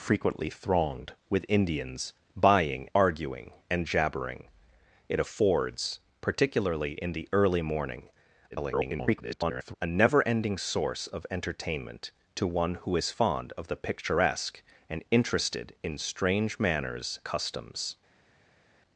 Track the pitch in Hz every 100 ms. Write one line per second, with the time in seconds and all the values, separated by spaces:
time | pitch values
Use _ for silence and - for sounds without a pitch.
0 | - 104 98 - 78 - 98 90 78 64
1 | - - _ 98 - 208 190 104 65 127
2 | - _ _ - 98 101 78 65 67 98
3 | 95 80 73 64 57 - _ 87 80 87
4 | 78 67 64 64 - _ _ _ _ _
5 | _ 78 78 - 104 82 62 60 - -
6 | _ _ - - 139 117 95 80 73 76
7 | 87 78 80 98 98 87 78 78 69 60
8 | - _ _ _ _ - 71 - - 80
9 | 123 110 60 - 85 65 - - 85 87
10 | 117 143 - 113 107 92 - 101 71 64
11 | - 85 - 90 87 82 - 76 58 58
12 | - _ _ - 92 85 85 87 - 87
13 | - - 110 67 62 - 90 73 - -
14 | - 82 87 - - - _ - _ 80
15 | - 117 120 90 - 65 60 - 85 71
16 | - - 92 101 107 - 101 76 65 60
17 | 60 - - - - 65 55 - - -
18 | _ _ _ _ _ _ _ _ _